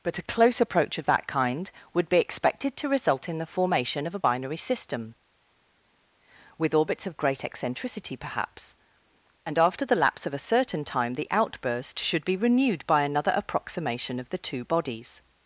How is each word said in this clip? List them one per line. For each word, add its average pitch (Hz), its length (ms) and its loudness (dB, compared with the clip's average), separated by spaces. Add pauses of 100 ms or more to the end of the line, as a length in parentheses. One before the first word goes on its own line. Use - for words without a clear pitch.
But 175 140 -4
a - 160 -8
close 233 260 6
approach - 380 2
of 151 100 -4
that - 220 2
kind 135 420 0 (240)
would 170 140 0
be 180 100 4
expected - 600 0
to 294 120 -4
result 170 380 2
in 165 100 -4
the 160 80 -4
formation 160 640 0
of 170 80 -6
a 190 100 -2
binary 131 340 0
system, 117 580 -4 (1400)
with 160 160 0
orbits 156 320 2
of 165 100 -8
great 139 280 -2
eccentricity, - 720 -6
perhaps, - 580 -6 (680)
and 156 140 0
after 175 260 4
the 254 100 4
lapse 147 320 2
of 143 80 -2
a 139 100 -4
certain 226 380 2
time 123 320 0
the 151 160 -6
outburst 131 680 -2
should - 240 -2
be 185 120 0
renewed 240 480 2
by 147 180 4
another 147 340 0
approximation 127 840 -4
of 127 120 -8
the 160 80 -4
two 123 260 -6
bodies. 113 580 -4 (220)